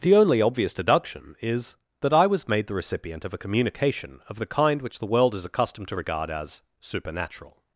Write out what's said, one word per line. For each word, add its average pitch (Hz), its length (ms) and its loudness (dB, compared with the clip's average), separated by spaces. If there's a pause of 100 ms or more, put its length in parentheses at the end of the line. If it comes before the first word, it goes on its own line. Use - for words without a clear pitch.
The 190 140 6
only 180 260 6
obvious 107 320 2
deduction 87 680 0
is, 117 340 -4 (260)
that 139 100 2
I 160 140 6
was 202 220 -2
made 107 180 0
the 104 80 -8
recipient 85 500 -6
of 90 120 -8
a - 20 -14
communication 104 880 -2
of 104 120 -12
the 110 80 -6
kind 147 340 0
which 123 160 -10
the - 80 -6
world 117 300 4
is 90 100 -6
accustomed 107 440 -2
to 101 60 -8
regard 80 380 -4
as 76 320 -10 (160)
supernatural. - 800 -8 (180)